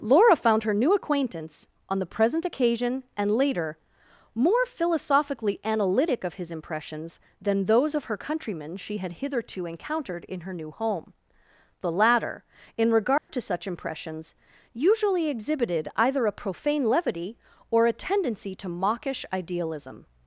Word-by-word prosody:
Laura 335 - +8
found 225 -5 +3
her 215 -1 +1
new 260 - +4
acquaintance, 250 - -2 0.2
on 195 0 -1
the 190 - -3
present 230 - +2
occasion 245 -5 0
and 205 0 0
later, 210 - +1 0.6
more 360 - +4
philosophically 290 - +1
analytic 220 - +1
of 180 - -4
his 175 -3 -7
impressions 155 0 -7 0.2
than 195 0 0
those 245 +9 +4
of 300 -2 -2
her 215 -3 -3
countrymen 195 - -6
she 210 +2 -6
had 185 -3 -6
hitherto 235 -6 -4
encountered 180 - -5
in 185 -2 -8
her 190 +2 -8
new 155 -3 -8
home: 215 -3 -3 0.7
the 175 - -1
latter, 225 +6 +3 0.3
in 225 0 +3
regard 260 +7 +2
to 250 - -2
such 195 -1 -1
impressions, 160 -2 -6 0.4
usually 370 - +3
exhibited 230 - -1
either 250 +1 +3
a 210 - +2
profane 270 - -1
levity 220 - 0 0.3
or 230 0 +5
a 235 - +5
tendency 235 - -1
to 190 0 -9
mawkish 215 +10 -1
idealism. 175 -4 -5
220 Hz, 145 wpm, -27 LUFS, 180-275 Hz, 0.7 s, Laura